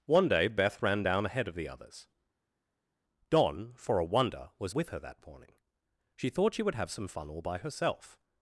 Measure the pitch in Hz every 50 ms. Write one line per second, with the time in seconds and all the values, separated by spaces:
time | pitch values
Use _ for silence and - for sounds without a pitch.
0 | _ - 147 180 190 147 98 82 87 113 113 98 95 104 - - - 101 101 104
1 | 98 95 90 98 104 98 - 131 117 95 82 87 78 67 65 64 60 58 - -
2 | - _ _ _ _ _ _ _ _ _ _ _ _ _ _ _ _ _ _ _
3 | _ _ _ _ _ _ 156 160 131 85 - 95 107 120 123 - - - 117 92
4 | 85 82 92 127 127 107 78 65 69 - _ _ 104 92 - 156 170 - - 73
5 | 71 65 64 _ - 80 71 - 123 - _ _ _ _ _ _ _ _ _ _
6 | _ _ _ - - - - - 190 220 - - 214 202 - 113 92 - - -
7 | 104 92 - 82 76 76 78 82 82 90 87 90 - 156 - - 170 147 - -
8 | - - - _ _ _ _ _